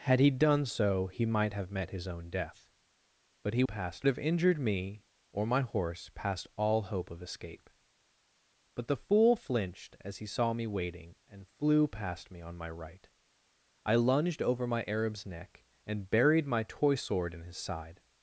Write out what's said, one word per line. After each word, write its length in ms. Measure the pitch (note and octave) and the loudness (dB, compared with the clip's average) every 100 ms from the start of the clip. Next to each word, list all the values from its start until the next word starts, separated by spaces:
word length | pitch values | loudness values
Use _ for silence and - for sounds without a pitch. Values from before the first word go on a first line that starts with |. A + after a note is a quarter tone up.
Had 140 | - B2+ | 4 6
he 120 | C#3+ | 6
done 340 | C3 D3+ D3 | 6 4 4
so 400 | C3+ - G#2 F#2+ | 0 2 2 2
he 220 | F#2 - A2+ | 0 0 0
might 260 | A2 G#2+ | 2 0
have 160 | G2+ F2+ | -2 -4
met 220 | G2 F#2 | -4 -4
his 160 | F#2 F2 | -6 -6
own 240 | E2+ E2+ | -8 -6
death, 400 | F#2 D#2+ - _ _ _ _ _ _ _ _ | -6 -6 -10 _ _ _ _ _ _ _ _
but 100 | G#2 | -2
he 100 | A#2 | 0
past 440 | B2+ G#2 F2+ - | 0 -2 -6 -2
have 140 | C3+ B2+ | -2 0
injured 400 | D3+ E3+ F3+ D#3+ | -2 2 2 2
me 480 | A#2+ F#2+ F#2+ G#2 _ _ _ | 0 0 -4 -10 _ _ _
or 140 | G2+ A2 | -4 0
my 160 | B2+ | 0
horse 480 | B2+ G#2+ E2+ E2 - | 0 -2 -2 -6 -14
past 340 | - G2+ F#2 - | -6 -4 -4 -8
all 380 | - G#2+ A2 F#2+ | -4 0 0 0
hope 160 | G2 F2 | -4 -4
of 140 | F2 | -10
escape. 480 | F2 - E2+ - _ _ _ _ _ _ _ _ _ _ _ | -12 -12 -12 -14 _ _ _ _ _ _ _ _ _ _ _
But 140 | - A#2 | -10 -4
the 80 | C#3 | -4
fool 400 | - G#3 A3+ A#3 | 2 4 6 4
flinched 600 | - B2 F#2 - - - | 0 -2 -2 -6 -20 -12
as 180 | G2+ - | -12 -10
he 80 | G#2+ | -8
saw 260 | - A#2 | -2 0
me 140 | A#2 A2+ | 0 -2
waiting 480 | G2+ F2 E2 E2 - _ | -2 -4 -6 -16 -20 _
and 220 | G2+ F#2+ | -20 -20
flew 380 | _ D3 D3+ D3+ | _ 2 4 2
past 440 | G#2+ G2 F2 - | 0 -6 -6 -10
me 120 | F2 | -12
on 160 | E2 E2+ | -12 -8
my 100 | E2 | -8
right. 400 | E2 D#2+ F2 _ _ _ _ _ _ _ _ - | -8 -12 -14 _ _ _ _ _ _ _ _ 2
I 80 | |
lunged 480 | A#2 A#2+ C3+ E3+ D#3+ | 4 4 2 2 0
over 240 | A2+ B2 B2 | 0 0 0
my 180 | A#2 - | -2 -2
Arab's 380 | A2 A2 G#2+ | -2 -2 -4
neck 400 | G2+ E2+ E2+ _ _ _ - | -10 -10 -12 _ _ _ -6
and 240 | G#2+ F#2+ | -6 2
buried 340 | A2+ C#3 D#3+ | 4 6 4
my 180 | C#3+ A#2 | 2 -2
toy 320 | A2+ - D3 | -2 0 2
sword 380 | C3+ - F#2+ F2 | 2 0 0 0
in 80 | E2+ | -6
his 160 | E2+ E2+ | -12 -10
side. 460 | - E2 D#2+ F2 _ _ | -8 -6 -8 -16 _ _